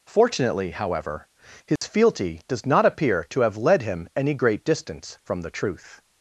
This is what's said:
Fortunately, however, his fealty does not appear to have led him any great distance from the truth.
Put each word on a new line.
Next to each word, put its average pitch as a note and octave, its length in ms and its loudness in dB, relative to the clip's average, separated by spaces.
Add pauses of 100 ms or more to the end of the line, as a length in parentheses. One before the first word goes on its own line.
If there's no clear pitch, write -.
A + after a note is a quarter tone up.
Fortunately, A2+ 640 2
however, D#2+ 560 -6 (400)
his - 180 -2
fealty A2 600 0
does A#2+ 180 -6
not D#3+ 200 4
appear G#2+ 400 0
to - 160 -2
have G#2+ 160 0
led D3 240 2
him F2+ 340 -6
any C#3+ 180 0
great B2 320 0
distance - 600 -4
from F2+ 180 -6
the E2 80 -8
truth. - 540 -8 (180)